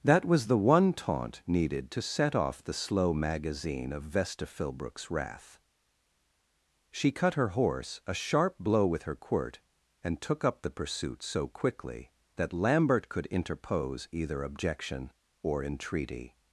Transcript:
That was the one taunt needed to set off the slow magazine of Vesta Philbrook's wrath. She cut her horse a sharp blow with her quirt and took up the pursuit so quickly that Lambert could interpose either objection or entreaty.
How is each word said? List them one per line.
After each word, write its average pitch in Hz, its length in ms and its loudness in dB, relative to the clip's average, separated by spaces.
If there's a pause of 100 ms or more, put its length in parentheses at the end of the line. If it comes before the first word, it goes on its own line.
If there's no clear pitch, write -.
That 151 220 6
was 160 220 4
the 120 100 6
one 160 360 8
taunt 62 520 -4
needed 71 460 2
to 120 100 -4
set 147 340 0
off 71 280 0
the - 100 -6
slow 92 400 2
magazine 76 800 -2
of 73 100 -6
Vesta 82 440 -2
Philbrook's 65 640 -8
wrath. - 480 -6 (1300)
She - 220 0
cut 175 240 0
her 127 140 2
horse 87 580 0
a 92 60 -4
sharp 160 460 0
blow 104 280 4
with 82 160 0
her 76 120 -6
quirt 69 440 -4 (440)
and 85 160 -2
took - 240 -4
up - 180 0
the 73 100 -4
pursuit - 500 -6
so 73 260 -4
quickly 64 640 -6 (260)
that 85 160 -2
Lambert 127 560 4
could 82 180 -6
interpose 76 840 -4
either 76 300 -4
objection 69 680 -6 (320)
or 73 220 -2
entreaty. 65 720 -6 (160)